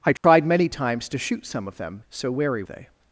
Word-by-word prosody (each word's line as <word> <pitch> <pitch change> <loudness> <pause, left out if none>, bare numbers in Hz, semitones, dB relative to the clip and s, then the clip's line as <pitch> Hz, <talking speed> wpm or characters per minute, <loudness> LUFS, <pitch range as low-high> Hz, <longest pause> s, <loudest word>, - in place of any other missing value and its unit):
I - - +4
tried 165 -2 +6
many 170 +1 +3
times 120 -6 -4
to 140 - -5
shoot 245 - -4
some 115 -8 -8
of 95 -2 -13
them, 95 - -11
so 130 - -6
wary 130 -5 -2
they. - - -18
140 Hz, 230 wpm, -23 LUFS, 120-165 Hz, -, tried